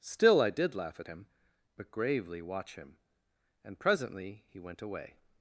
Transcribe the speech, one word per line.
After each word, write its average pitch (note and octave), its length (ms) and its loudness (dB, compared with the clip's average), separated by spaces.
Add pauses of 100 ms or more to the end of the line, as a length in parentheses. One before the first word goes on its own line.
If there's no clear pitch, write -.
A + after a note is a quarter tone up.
Still G#3+ 380 6
I A2 80 6
did D3 240 -2
laugh E2+ 260 -6
at E2+ 100 -12
him, E2+ 200 -14 (480)
but - 160 -14
gravely A2 500 -2
watch F#2 360 -8
him; C#2 220 -16 (680)
and G2+ 140 -12
presently A2 680 -2
he - 120 -18
went F2 240 -12
away. F#2 340 -10 (240)